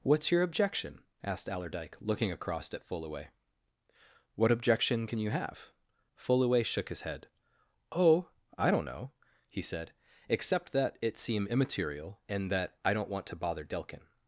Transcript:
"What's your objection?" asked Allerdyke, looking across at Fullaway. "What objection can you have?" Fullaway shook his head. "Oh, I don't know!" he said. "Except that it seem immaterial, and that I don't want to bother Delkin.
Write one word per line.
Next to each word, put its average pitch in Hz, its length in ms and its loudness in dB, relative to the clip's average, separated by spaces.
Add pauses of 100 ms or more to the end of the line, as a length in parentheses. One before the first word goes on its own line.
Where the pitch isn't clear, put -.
"What's 147 280 2
your 175 100 4
objection?" 175 640 -2 (200)
asked 95 240 -4
Allerdyke, 87 520 -6
looking 107 320 0
across 82 420 -4
at - 100 -8
Fullaway. 78 440 -6 (1080)
"What 110 160 4
objection 113 560 2
can 113 120 -4
you 107 120 0
have?" - 420 -6 (440)
Fullaway 123 480 4
shook - 240 -2
his - 140 -6
head. 76 260 -8 (640)
"Oh, 175 380 6 (280)
I 139 120 4
don't 98 160 2
know!" 80 260 -8 (380)
he 92 120 -4
said. 82 300 -6 (360)
"Except - 440 0
that 135 300 0
it 113 160 -2
seem 104 300 0
immaterial, 90 840 -2
and 98 220 -2
that 92 340 -2
I 101 80 4
don't 104 160 0
want 98 180 -4
to - 100 -8
bother 82 280 -2
Delkin. 85 380 -8 (240)